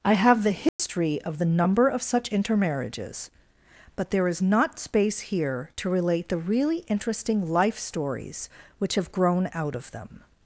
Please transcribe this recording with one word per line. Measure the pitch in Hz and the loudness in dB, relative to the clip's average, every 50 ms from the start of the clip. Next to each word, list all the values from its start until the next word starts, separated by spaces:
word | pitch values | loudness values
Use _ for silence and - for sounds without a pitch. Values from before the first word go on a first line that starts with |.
| - | 4
I | 202 214 | 2 2
have | 185 196 247 240 226 202 | 6 6 6 6 6 4
the | 214 | 0
history | 190 - - 311 _ - - - - 185 170 156 151 - - | 0 2 -2 -2 _ -2 -8 -6 -2 -2 0 0 0 -2 -4
of | - 156 | -6 -4
the | 147 175 | 0 2
number | 165 165 170 175 185 196 226 247 | 2 4 4 4 4 4 4 4
of | 269 - 247 | 4 2 -2
such | - - - 240 240 - | -4 0 -2 -2 0 0
intermarriages, | 214 196 202 - 226 208 196 170 147 139 120 120 123 - 98 80 - - - - _ _ _ _ _ _ _ _ - - - - _ | -2 -2 0 2 2 2 2 2 0 -2 -4 -6 -6 -8 -10 -10 -10 -14 -14 -16 _ _ _ _ _ _ _ _ -20 -20 -20 -14 _
but | - 190 - | -6 -4 0
there | - 190 180 | 0 2 2
is | 180 175 - | 2 0 2
not | 190 185 208 220 294 320 - - | 2 4 4 4 4 0 -2 -12
space | - - - 214 202 214 208 - | -14 -2 2 2 2 2 -2 -6
here | - - 202 175 156 139 131 127 139 - _ | -8 -4 -2 -2 0 -2 -2 -4 -8 -10 _
to | - - 180 | -6 -4 0
relate | 185 185 175 175 170 170 170 - | 0 0 2 2 0 0 -2 -4
the | 185 | -4
really | 170 165 180 214 247 285 302 330 339 349 | -4 -2 0 0 0 2 0 -2 -4 -2
interesting | - 214 202 - 233 214 - - - 220 208 180 | -4 -4 -2 -2 -4 -6 -4 -2 -2 -2 0 0
life | 160 165 170 190 220 220 | 0 2 2 2 2 0
stories | - - - - 175 147 139 127 113 107 - - - - - - - - - _ _ | -4 -12 -8 -6 -4 -4 -2 -4 -6 -8 -12 -12 -14 -14 -16 -18 -20 -20 -20 _ _
which | 196 185 - | -4 -2 0
have | 202 175 - | -2 -2 -2
grown | - 185 180 180 175 180 185 - - | 0 2 2 2 4 2 -2 -2 -4
out | 170 151 147 135 | -4 -4 -4 -6
of | 120 - - | -8 -10 -12
them. | - 113 - - - - - _ _ _ _ | -14 -14 -14 -14 -18 -20 -20 _ _ _ _